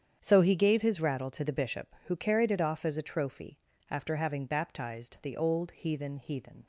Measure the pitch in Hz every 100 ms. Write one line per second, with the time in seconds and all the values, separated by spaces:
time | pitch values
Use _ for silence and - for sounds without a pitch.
0 | _ _ - 196 180 180 202 220 220 180
1 | 156 131 131 - 147 139 127 - - -
2 | - 175 - 214 233 190 156 156 160 147
3 | - - 139 - 160 - _ _ _ 143
4 | - 151 160 143 131 151 170 - 120 117
5 | 120 - 143 - 165 165 175 - 165 147
6 | 143 139 - 139 - -